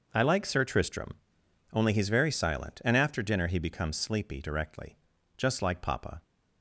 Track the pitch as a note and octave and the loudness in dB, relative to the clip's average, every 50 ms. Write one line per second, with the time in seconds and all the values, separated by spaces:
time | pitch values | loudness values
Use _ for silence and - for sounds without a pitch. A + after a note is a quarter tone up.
0 | _ _ - A2 A#2 C#3+ F3+ G3+ G#3+ - - C#3 C3+ - - G#2 F2+ - - - | _ _ 2 2 4 4 4 2 0 0 0 0 0 4 2 2 2 2 -2 -8
1 | - - - - _ _ _ _ _ _ _ _ _ _ - A2+ A2 A2 G2+ A2 | -8 -8 -12 -16 _ _ _ _ _ _ _ _ _ _ 0 2 4 4 4 2
2 | G2 G#2 A2 A#2+ D3+ D#3+ C#3 - - E2 D2 C2 C2 D#2 - - - A#2 A#2 C3 | 2 2 2 2 2 2 0 0 0 0 -2 -2 -6 -10 -14 -2 0 4 4 4
3 | C#3+ D3+ - - G#2 G#2 A2 F#2+ E2+ E2+ F#2 F2+ D#2 D#2+ - - E2+ D#2+ D#2 - | 4 2 0 -4 -2 0 0 0 2 0 0 -2 -2 -4 -4 -4 -4 -4 -4 -6
4 | - - A2 G#2+ G2+ - D2+ C2+ C#2 D2+ D2 D2+ D#2 - - - - - - _ | -4 -2 -2 -2 -2 -4 -10 -10 -6 -4 -4 -4 -4 -6 -8 -16 -16 -16 -18 _
5 | _ _ _ _ _ _ _ - - C3 B2+ - G2+ F2+ F2 - - - C3 - | _ _ _ _ _ _ _ -2 -2 -2 0 0 0 -2 -2 -2 -4 -4 -4 -4
6 | - - - - _ _ _ _ _ _ _ _ | -6 -12 -14 -14 _ _ _ _ _ _ _ _